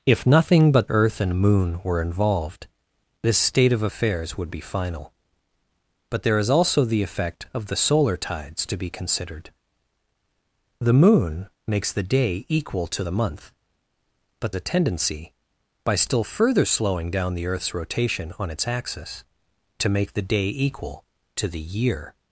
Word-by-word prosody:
If 125 -4 +4
nothing 155 +3 +7
but 130 -4 +4
earth 110 0 +2
and 90 -2 -1
moon 95 -4 +2
were 85 -2 -1
involved 85 -1 -2 0.6
this 115 -3 +3
state 125 -1 +5
of 115 - 0
affairs 100 -6 -3
would 90 -4 -6
be 80 - -9
final. 85 -7 -7 1.0
But - - -3
there 110 -2 +2
is 105 -1 0
also 150 0 +4
the 110 -2 0
effect 85 -2 -5
of 110 -5 -5
the - - -4
solar 145 -11 +3
tides 80 -3 -5
to - - -4
be 90 - -7
considered. 90 -3 -4 1.3
The 120 0 +2
moon 130 - +5 0.2
makes 105 -2 -1
the 100 - -3
day 105 -3 0
equal 145 - -2
to - - -3
the 85 -2 -5
month, 110 +1 -4 0.9
but 95 - -5
a 95 - -4
tendency, 85 - -1 0.5
by - - +1
still 115 - +2
further 225 - +2
slowing 90 -6 0
down 90 -2 -2
the 85 0 -6
earth's 90 0 -3
rotation 90 0 -3
on 100 -4 -4
its 80 +9 -3
axis, 120 0 -6 0.5
to 110 - +1
make 100 0 -1
the 105 - -2
day 100 0 -1
equal 135 +7 -4 0.3
to - - -2
the 80 -2 -9
year. 110 +8 -3
100 Hz, 160 wpm, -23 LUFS, 85-120 Hz, 1.3 s, nothing